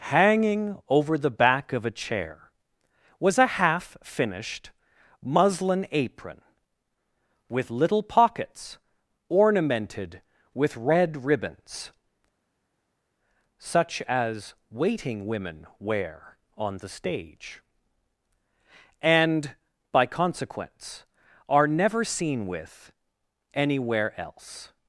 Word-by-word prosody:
Hanging 210 +4 +3
over 150 +3 +3
the 150 -1 -1
back 130 +4 +4
of 125 -3 -4
a 115 - -5
chair - - -7 0.7
was 190 - +2
a 260 -7 +5
half 175 0 +2
finished - - -6 0.5
muslin 190 0 +2
apron 140 -6 -4 1.1
with 125 +1 -3
little 165 - +1
pockets 230 +2 +1 0.5
ornamented 120 - +1 0.3
with 145 +3 0
red 155 +4 +1
ribbons, 145 +2 -3 1.7
such 170 0 0
as 115 -5 -3 0.2
waiting 120 - -3
women 90 -8 -7
wear 105 0 -6 0.2
on 100 -2 -5
the - - -14
stage, - - -9 1.4
and 160 -2 +3 0.3
(by 125 -1 +5
consequence) 170 +6 -6 0.4
are 145 +1 +6
never 215 +9 +1
seen 145 - -3
with 90 -1 -11 0.6
anywhere 125 -7 0
else. - - -14
150 Hz, 90 wpm, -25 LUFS, 115-180 Hz, 1.7 s, are